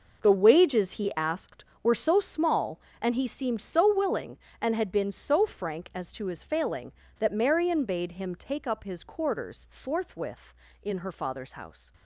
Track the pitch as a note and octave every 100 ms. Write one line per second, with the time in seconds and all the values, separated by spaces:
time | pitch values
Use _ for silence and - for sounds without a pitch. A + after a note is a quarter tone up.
0 | _ _ G#3 G3 G#3 D4+ F4 A#3+ F#3+ -
1 | G3 - D#3 F3 - - - _ A#3 A#3
2 | - F#4+ - - D#4+ F#3 A2 D#3+ _ -
3 | A#3 A#3+ B3+ - B3+ A3+ - D#4 G#4 G4
4 | G4 F#3+ C#3 B2 - - A#3 A3+ G#3 G3+
5 | G3+ - - D4+ G#4 - E3+ D#3 - F#3
6 | F3 - G3 E3+ - D#4+ C4+ C#3+ A#2+ _
7 | - _ G#3+ G#3 B3 E4 F4 E4 A3+ F3+
8 | F3 F3 F#3+ F3 - G3 B3 A3 G3 F3+
9 | - - D#4 E3+ F#2+ A#2 - - - D#4+
10 | F4+ D#3+ C3+ G#2+ - _ - _ G3+ F#3+
11 | F#3 - C#3+ B2+ C3 - F2 - - _